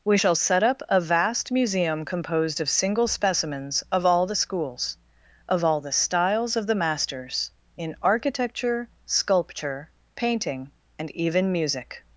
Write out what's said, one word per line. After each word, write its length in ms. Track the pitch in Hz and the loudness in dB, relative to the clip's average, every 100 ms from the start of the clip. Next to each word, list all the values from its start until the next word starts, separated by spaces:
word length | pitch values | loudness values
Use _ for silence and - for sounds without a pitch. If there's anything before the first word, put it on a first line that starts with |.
We 140 | 208 | 4
shall 220 | 202 196 165 | 4 4 2
set 260 | - 185 | 2 4
up 220 | 220 262 - | 4 0 2
a 120 | 190 | 2
vast 500 | 160 170 190 240 - | 4 2 2 -2 -2
museum 560 | 254 240 190 170 156 156 | 0 2 2 0 0 -2
composed 540 | 180 165 165 160 151 | -4 0 0 0 -2
of 100 | 147 | -2
single 380 | - 190 208 233 | 0 0 0 0
specimens 720 | - 196 180 156 139 139 135 - | 2 0 0 -2 -6 -4 -6 -2
of 160 | 185 180 | 2 4
all 220 | 175 185 | 4 2
the 80 | 208 | -2
schools, 600 | - 185 143 123 - - _ _ _ _ - | -2 -2 -4 -6 -8 -8 _ _ _ _ -2
of 160 | 180 | 2
all 160 | 165 156 | 2 2
the 120 | 143 | 0
styles 640 | - - 180 180 214 233 233 | -2 0 2 2 0 0 -2
of 120 | 208 | 0
the 80 | 208 | 0
masters 760 | 165 151 - 135 127 - - _ _ - | 0 0 -4 -6 -8 -8 -8 _ _ -8
in 200 | 165 - | -8 0
architecture, 880 | 185 226 277 262 247 - 247 240 240 _ - | 2 2 0 -2 -4 -2 -2 -2 -6 _ -4
sculpture, 840 | - - 185 165 - 147 135 156 _ _ | -4 2 2 2 -6 -6 -6 -12 _ _
painting, 560 | - 233 233 170 131 135 _ _ - | -4 -2 0 -2 -6 -10 _ _ -8
and 100 | 160 | -8
even 400 | - 165 170 190 | -2 0 2 2
music. 520 | 180 151 131 - - _ | 2 0 -4 -8 -18 _